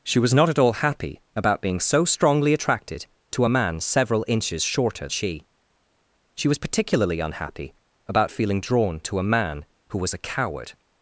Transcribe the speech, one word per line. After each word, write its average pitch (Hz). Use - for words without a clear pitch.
She -
was 117
not 156
at 151
all 123
happy -
about 104
being 92
so 156
strongly 147
attracted 120
to 123
a 113
man 107
several 113
inches 107
shorter 117
she. 87
She -
was 147
particularly 101
unhappy 78
about 104
feeling 101
drawn 104
to 95
a 92
man 95
who 104
was 92
a 85
coward. 87